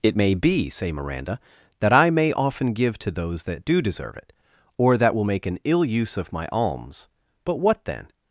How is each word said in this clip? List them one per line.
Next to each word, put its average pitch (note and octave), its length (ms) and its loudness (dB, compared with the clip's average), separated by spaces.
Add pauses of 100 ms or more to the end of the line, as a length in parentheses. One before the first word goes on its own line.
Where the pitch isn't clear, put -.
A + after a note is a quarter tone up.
It A2 140 2
may G2 200 4
be, B2 340 2
say F2 220 -4
Miranda, C#2+ 480 -6 (400)
that G#2+ 140 4
I D#3 160 6
may D#3 240 2
often C3 400 -2
give A#2 260 0
to G2+ 120 -6
those E2+ 320 -4
that E2+ 220 -8
do F3 160 2
deserve E2 360 -6
it, - 160 -20 (440)
or B2 200 4
that A2 180 4
will G#2+ 120 0
make G2+ 200 0
an F2+ 180 -4
ill E3+ 220 2
use A2+ 320 -2
of F2+ 160 -6
my E2 180 -6
alms. D2 560 -4 (380)
But E3 140 -2
what G#3 260 0
then A1+ 220 -8 (240)